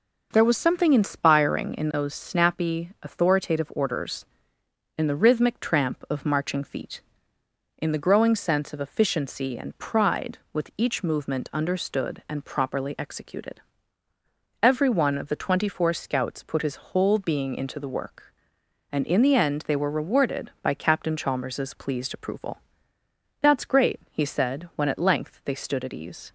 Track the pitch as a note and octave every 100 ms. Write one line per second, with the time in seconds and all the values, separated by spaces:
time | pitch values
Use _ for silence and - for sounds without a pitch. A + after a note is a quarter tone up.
0 | _ _ _ G#3+ A3+ A#3+ E4 F4 E4+ C4
1 | G3 - E3 D3+ D3 D3+ - - D3+ D3
2 | C#3+ - - E3+ F3 - E3+ E3 E3+ -
3 | - - F3 F#3+ - D#3+ D3+ - C3+ D#2
4 | - - - _ _ _ _ _ _ -
5 | D#3 C#3+ A3 A#3 A#3+ - - D3+ C3 -
6 | - C#3+ D3 C#3+ - C#3+ C#3+ - - -
7 | _ _ _ _ _ _ _ _ D#3 D3+
8 | E3+ G#3 A3+ A3+ - D3 D3 C#3+ C#3+ -
9 | A3 D#3+ C#3 - C3+ B2 - - - A3
10 | G3 - - - _ D3+ - - A#3+ -
11 | E3+ D#3 C#3+ C3 - D3+ D#3 F3+ - C#3
12 | B2+ - - D3+ - - C3 C#3+ C#3 D3
13 | D3 - - - - - _ _ _ _
14 | _ _ _ _ _ _ A#3 B3+ C4+ G3
15 | D3 C#3 D3 D3+ - F#3 G#3 - E3+ E3+
16 | - C#3 A#2 - - D#3 D3+ - - F#3
17 | G3 G#3 F3+ D3 C3+ B2+ C3 C#3 C#3 A#2+
18 | - - - _ _ _ _ _ _ C#3+
19 | - F#3 C#4 C4 D3+ D3 - C#3+ D3 D3+
20 | D#3+ B3+ C4+ - - _ C#3+ C#3+ - D#3
21 | D#3+ D#3 - C3 B2+ C3+ C3 - - B2+
22 | C3 - - - - - _ _ _ _
23 | _ _ _ _ D4 D4 - C4+ G#3 -
24 | _ - D3 - B2+ C#3 E3+ - D3 -
25 | F#3 D3 C#3 _ - C3+ - F3+ - -
26 | F3 E3+ -